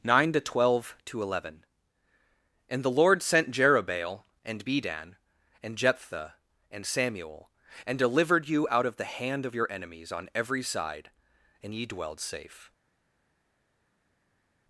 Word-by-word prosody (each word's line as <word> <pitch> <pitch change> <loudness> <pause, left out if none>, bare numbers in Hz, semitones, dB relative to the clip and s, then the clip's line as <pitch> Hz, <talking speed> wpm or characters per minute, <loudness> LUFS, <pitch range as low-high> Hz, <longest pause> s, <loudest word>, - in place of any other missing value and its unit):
Nine 130 +8 +6
to 150 - +3
twelve 120 -3 +1
to 115 - -7
eleven 80 -5 -6 1.0
And 130 +2 -4
the 135 - +2
LORD 170 +8 +6
sent 160 -4 +4
Jerubbaal, 125 -10 +3 0.2
and 110 -2 -8
Bedan, 90 - -4 0.4
and 110 0 -10
Jephthah, 125 -10 0 0.4
and 100 -1 -11
Samuel, 105 - -3 0.4
and 125 +2 -3
delivered 160 +5 +4
you 155 -1 +2
out 120 +1 +4
of 120 - -3
the - - -6
hand 135 +2 -4
of 120 -2 -7
your 115 - 0
enemies 85 -4 -11
on 85 +2 -8
every 125 +3 -1
side, 80 -10 -5 0.5
and 105 +2 -11
ye 120 +2 -5
dwelled 80 -9 -9
safe. - - -9
120 Hz, 135 wpm, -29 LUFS, 95-135 Hz, 1.0 s, Nine